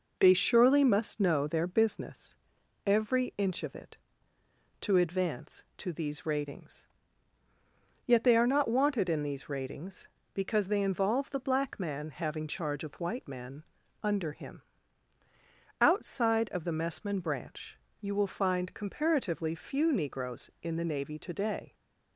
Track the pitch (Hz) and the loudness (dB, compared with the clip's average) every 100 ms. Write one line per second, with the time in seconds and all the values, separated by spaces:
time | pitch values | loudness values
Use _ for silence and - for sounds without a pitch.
0 | _ _ 185 185 - 233 247 285 277 202 | _ _ 6 6 4 6 6 6 6 4
1 | - - 185 151 151 160 180 226 220 - | 0 0 2 2 2 0 2 2 2 0
2 | 127 - - - _ _ _ _ - 208 | -10 -10 -18 -20 _ _ _ _ 2 2
3 | 214 254 254 - 196 175 156 - - - | 2 0 0 0 -2 0 -6 -8 -14 -20
4 | _ _ _ _ _ _ _ _ - 185 | _ _ _ _ _ _ _ _ 2 4
5 | 170 180 180 123 139 - _ - 185 160 | 4 0 -2 -2 -10 -16 _ -8 -6 -4
6 | 151 147 160 151 143 139 139 - _ _ | -4 -4 -2 -2 -2 -10 -14 -20 _ _
7 | _ _ _ _ _ _ _ _ _ _ | _ _ _ _ _ _ _ _ _ _
8 | - 233 240 226 240 277 240 240 285 269 | 2 4 6 4 4 2 2 2 2 0
9 | 175 156 147 139 - 139 131 131 185 - | 0 0 -2 -6 -6 -6 -4 -6 -10 -12
10 | - _ _ - 190 214 190 202 196 185 | -16 _ _ -6 -2 -2 0 0 0 2
11 | 196 247 277 269 269 262 277 - 170 143 | 2 2 -2 -4 0 0 0 -4 -4 -4
12 | 151 - 160 151 156 - 156 143 151 - | -6 -2 -2 -2 -6 -4 -4 -2 -6 -6
13 | 170 233 - 131 123 139 - _ _ _ | -6 -4 -8 -8 -8 -12 -16 _ _ _
14 | 208 208 165 - 131 123 _ _ _ _ | -2 0 -2 -6 -10 -12 _ _ _ _
15 | _ _ _ _ _ _ _ _ 254 381 | _ _ _ _ _ _ _ _ 4 4
16 | - - 226 226 226 175 165 156 165 - | -2 -2 2 2 0 -2 -2 -2 -2 -4
17 | 202 202 170 135 - - - - _ _ | -4 -2 -2 -4 -4 -14 -16 -18 _ _
18 | 202 202 202 - 190 180 180 - 208 - | -4 0 0 0 0 2 -2 -6 -8 -2
19 | 311 311 - 160 160 165 - 269 320 247 | 2 2 0 -2 -2 -4 -4 0 2 2
20 | 143 135 127 120 - _ 170 165 170 147 | 0 -4 -4 -6 -12 _ -4 -2 0 -2
21 | 143 151 - 170 214 175 123 _ _ _ | -2 -6 -6 -2 -2 -2 -8 _ _ _
22 | _ | _